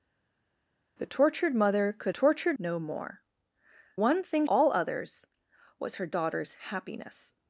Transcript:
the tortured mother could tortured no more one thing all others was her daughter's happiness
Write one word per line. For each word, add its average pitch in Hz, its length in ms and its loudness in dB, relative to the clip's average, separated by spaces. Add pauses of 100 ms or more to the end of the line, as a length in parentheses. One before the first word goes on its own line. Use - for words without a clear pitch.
(960)
the - 80 -6
tortured 302 480 2
mother 208 420 2
could 185 200 -4
tortured 302 500 2
no 170 200 -4
more - 440 -8 (720)
one 269 280 2
thing 302 260 0
all 262 240 4
others 156 540 -4 (540)
was - 160 -6
her 190 100 -4
daughter's 160 500 -4
happiness - 800 -12 (140)